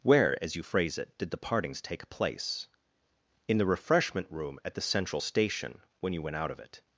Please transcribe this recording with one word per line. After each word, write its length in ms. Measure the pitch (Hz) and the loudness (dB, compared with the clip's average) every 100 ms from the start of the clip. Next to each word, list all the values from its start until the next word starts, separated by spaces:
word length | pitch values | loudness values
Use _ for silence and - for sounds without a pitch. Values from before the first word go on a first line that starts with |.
"Where, 320 | 123 139 85 67 | 8 6 6 2
as 120 | 82 | -4
you 80 | 85 | -6
phrase 340 | - 98 85 - | -2 0 0 -2
it, 200 | - - | -8 -8
did 140 | 90 | -8
the 60 | 85 | -6
partings 440 | - 113 82 67 | -2 -2 -2 -8
take 280 | - 85 - | -10 -10 -10
place?" 580 | - 87 58 - - - _ _ _ _ _ _ _ - | -2 -2 -2 -8 -8 -12 _ _ _ _ _ _ _ 0
"In 100 | 110 | 2
the 80 | |
refreshment 600 | 95 90 - 170 - 98 87 | 4 2 4 4 4 -4 -6
room 300 | 80 76 69 | -6 -6 -6
at 100 | 90 | -8
the 60 | - | -6
Central 400 | - 101 92 76 | -2 0 0 -4
Station 640 | - - 107 - 60 60 _ _ | 0 2 2 0 -8 -12 _ _
when 120 | 92 | -4
you 80 | 85 | -4
went 160 | 76 78 | -4 -4
out 140 | 78 | -4
of 80 | 62 | -6
it." 220 | 57 - _ | -14 -20 _